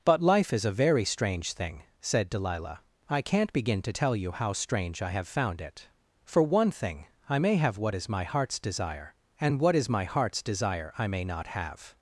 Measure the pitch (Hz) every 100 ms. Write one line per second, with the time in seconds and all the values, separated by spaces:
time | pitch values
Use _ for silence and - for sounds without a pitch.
0 | - 160 170 208 190 113 107 98 147 143
1 | 101 - 107 90 - - 87 71 - _
2 | - 123 92 104 95 85 82 90 _ _
3 | - 143 - 196 214 151 113 98 110 92
4 | 139 110 90 - 110 98 - 110 87 82
5 | 92 95 90 147 117 82 76 - - _
6 | _ _ - 175 156 196 220 - 101 76
7 | - _ - 139 185 208 147 98 107 98
8 | - 98 90 147 135 - 107 92 85 76
9 | 73 _ _ _ 151 139 165 165 127 110
10 | 92 147 113 - - 98 104 90 78 -
11 | 107 95 90 82 80 101 82 - - _